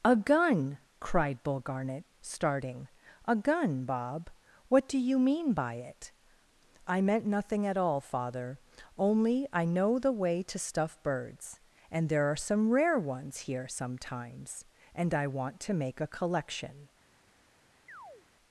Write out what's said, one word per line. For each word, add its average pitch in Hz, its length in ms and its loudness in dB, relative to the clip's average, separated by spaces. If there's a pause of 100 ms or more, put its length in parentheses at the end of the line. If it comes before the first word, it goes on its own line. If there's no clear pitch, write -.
"A 240 120 8
gun!" 214 640 4 (200)
cried 143 440 0
Bull 139 160 -2
Garnet, 131 460 -6 (160)
starting; 135 680 -2 (380)
"a 233 100 2
gun, 214 500 0
Bob! 127 460 -4 (360)
What 262 200 4
do 277 100 -2
you 262 220 2
mean 277 340 2
by 123 220 -2
it?" - 360 -14 (760)
"I 185 140 2
meant 214 260 2
nothing 208 400 0
at 190 100 0
all, 165 240 2
father. 123 560 -6 (400)
Only 220 560 4
I 170 120 2
know 190 340 2
the 269 120 2
way 185 300 0
to - 160 -10
stuff - 460 -4
birds, 123 560 -6 (320)
and 165 180 0
there 147 220 2
are - 160 -4
some 214 240 4
rare 302 260 4
ones 139 440 -6
here 131 260 -6
sometimes, 127 1000 -10 (300)
and 170 180 0
I 143 140 0
want 135 320 -4
to - 140 -4
make 139 280 -2
a 151 60 -2
collection." 147 840 -6 (1600)